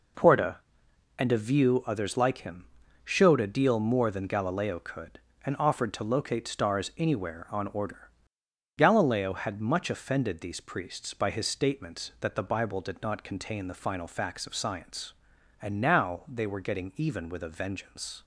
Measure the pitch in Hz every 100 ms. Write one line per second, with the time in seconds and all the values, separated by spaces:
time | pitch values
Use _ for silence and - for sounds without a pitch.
0 | _ - 175 127 87 - _ _ _ _
1 | _ - 123 117 107 143 127 127 - 107
2 | 98 - 127 - 90 87 - - - -
3 | - - 190 139 101 117 135 113 110 127
4 | 113 95 95 107 92 95 104 87 - -
5 | 82 - _ _ - 139 151 - 113 -
6 | 107 131 - 117 - - 110 101 92 -
7 | 165 123 90 82 90 104 101 104 101 -
8 | - _ _ _ _ _ _ - 156 220
9 | 147 107 95 92 113 104 110 170 - 110
10 | - 135 113 82 90 82 - 101 90 -
11 | - - 101 110 101 - 139 139 85 82
12 | - - 107 - 98 110 113 95 90 -
13 | 110 104 - 98 - 104 92 87 110 95
14 | 85 - 95 - - - 117 90 - -
15 | - _ _ _ _ _ 104 104 135 170
16 | 95 87 - 120 107 98 92 95 90 -
17 | 156 104 82 85 82 - 95 95 - -
18 | - -